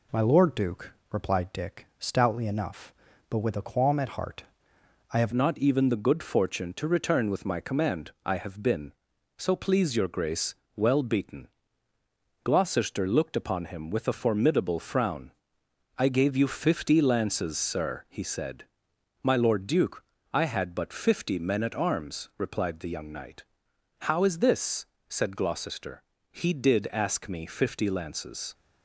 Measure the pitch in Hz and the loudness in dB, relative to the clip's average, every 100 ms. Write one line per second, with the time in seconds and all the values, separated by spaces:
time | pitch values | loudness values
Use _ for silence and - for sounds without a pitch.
0 | _ 110 110 156 180 - 92 92 - _ | _ 0 6 6 6 2 -2 -4 -14 _
1 | _ 104 - 95 90 - 90 - - _ | _ -6 0 0 0 -6 -8 -10 -20 _
2 | - - 120 113 110 104 98 - - _ | -2 4 4 2 -2 -2 -4 -8 -20 _
3 | _ _ _ 113 110 101 - 123 135 147 | _ _ _ -2 0 -2 -4 0 2 0
4 | 131 - - - - _ _ _ _ _ | -2 -6 -8 -10 -20 _ _ _ _ _
5 | _ 117 113 123 143 - 143 131 131 113 | _ 0 2 2 0 2 2 4 2 2
6 | 117 160 - 117 95 - 87 - 160 170 | 2 0 0 0 0 -2 -8 -6 -2 -2
7 | - 151 107 98 98 87 - 135 156 87 | 2 0 0 -2 -2 -4 -2 -2 0 -2
8 | 73 _ - 92 101 98 120 82 71 _ | -8 _ -4 -4 -4 -4 -2 -2 -6 _
9 | _ _ _ - - 185 - 196 170 113 | _ _ _ -4 -2 0 2 2 2 2
10 | 92 - 80 80 - - _ - 110 143 | 0 -2 -2 -2 -4 -8 _ 0 2 2
11 | 123 107 - 69 - _ _ _ _ _ | 2 -2 -2 -14 -16 _ _ _ _ _
12 | _ _ _ _ - 156 190 - 107 - | _ _ _ _ 2 2 2 0 0 -2
13 | 92 123 160 117 - 92 85 85 78 107 | 2 2 2 -4 -2 -4 -4 -8 -4 -2
14 | - - 120 104 131 143 90 82 - 131 | -2 -2 0 4 4 2 0 -4 -2 0
15 | 110 76 67 _ _ _ _ _ _ - | 0 -4 -10 _ _ _ _ _ _ 0
16 | 135 131 139 131 139 - 156 165 - 156 | 0 4 2 4 0 2 0 0 4 4
17 | 139 120 107 - 85 76 - 95 73 64 | 6 2 2 -2 -4 -2 -2 -2 -4 -6
18 | - - 92 - 69 64 - _ _ _ | -10 -8 -6 -6 -6 -10 -20 _ _ _
19 | _ _ 131 131 117 107 98 175 123 - | _ _ 0 4 4 2 2 2 2 -2
20 | _ _ _ 131 156 110 90 87 85 - | _ _ _ -2 0 0 -2 -2 -6 -2
21 | - - - 90 87 101 113 110 175 104 | 0 0 -2 -2 0 -2 -2 -2 -2 -2
22 | 73 - - _ 95 - 90 82 87 85 | -4 -10 -12 _ -6 -2 -4 -4 -8 -8
23 | 76 76 62 - - _ _ _ _ _ | -10 -12 -14 -18 -20 _ _ _ _ _
24 | - 160 196 165 247 117 - - - _ | -2 2 2 4 2 4 0 -4 -8 _
25 | _ - 101 101 92 82 - - 73 64 | _ -2 0 2 -2 0 -6 -10 -12 -14
26 | _ _ _ - 170 151 127 113 98 107 | _ _ _ -4 -2 2 4 4 2 -2
27 | 101 - - 85 82 - 127 - 104 95 | -2 -2 -6 -8 -8 -2 -2 0 -2 0
28 | 80 - - 58 - - _ _ | -4 -8 -10 -10 -10 -12 _ _